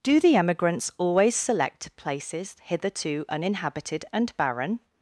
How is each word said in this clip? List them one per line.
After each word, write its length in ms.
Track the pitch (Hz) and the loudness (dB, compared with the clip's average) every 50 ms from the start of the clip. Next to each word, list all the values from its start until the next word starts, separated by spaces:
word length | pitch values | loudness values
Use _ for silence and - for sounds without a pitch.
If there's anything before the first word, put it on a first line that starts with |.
| - | 2
"Do 160 | 262 294 311 | 4 4 6
the 160 | 330 349 294 | 6 6 6
emigrants 560 | 196 170 175 170 - 180 170 175 - - - _ | 6 4 2 2 2 2 0 0 0 -6 -8 _
always 380 | - 180 175 175 185 202 240 233 | -2 0 2 4 4 4 4 2
select 600 | - - - 233 180 135 - _ _ - - _ | 0 -2 0 0 0 0 -2 _ _ -18 -18 _
places 600 | - - 156 139 143 - - - 160 190 - - _ | -10 -8 -6 -6 -6 -8 -10 -10 -10 -10 -12 -16 _
hitherto 680 | _ - 180 165 - 196 _ - - 160 147 147 151 - | _ -6 -4 -2 -2 -4 _ -4 -6 -4 -4 -4 -4 -6
uninhabited 760 | 156 156 165 196 208 185 175 147 - 151 - - 156 160 - - | -6 -4 -2 -2 -2 -2 -4 -6 -6 -6 -8 -6 -8 -8 -8 -6
and 240 | - 214 240 233 - | -4 -4 -4 -2 -2
barren?" 420 | - - 135 120 120 131 180 226 233 _ _ _ _ | -2 -2 -2 0 -2 -4 -4 -4 -6 _ _ _ _